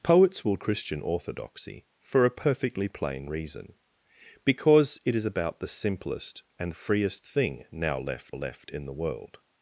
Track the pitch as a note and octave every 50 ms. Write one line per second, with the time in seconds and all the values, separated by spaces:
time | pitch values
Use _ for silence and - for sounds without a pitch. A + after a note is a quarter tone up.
0 | - - E3+ F3+ F#3+ F#3 - - - G#2+ G2 F#2+ - - G#2+ - - - D#2 D2
1 | - - E2+ F2 - - B1 A#1+ A1 A1+ _ - - - G1+ - _ _ _ _
2 | _ - - C3+ B2 B2 - - - D3+ C3 - - A#2+ - G2 G2 G2+ - -
3 | E2+ C#2+ C2+ C2+ C#2 C#2+ D#2 D#2+ D#2+ D2+ - - - - - _ _ _ _ _
4 | _ _ _ _ - - - _ _ C#3 C3 - - D#3 D3+ D#3 D3 - - -
5 | _ C3 A#2 A2+ G#2+ G#2+ G2+ F#2 E2+ D#2+ - _ - F#2+ - - - G#2 F#2+ F2+
6 | - C#2+ C2+ - - - - - _ _ _ _ F2 F2 E2 - - - G#2 G#2
7 | G2+ G2 - - - - - C#3+ C3 E2 C2+ A#1+ - _ - D#2+ D#2+ D#2 C#2 C2
8 | C2+ C2+ C2 A#1+ - - - C#2 C#2 C2 - - - - - D2+ C#2+ C#2 C#2 C#2+
9 | E2 D#2+ B1+ G#1 G1+ - - - _ _ _ _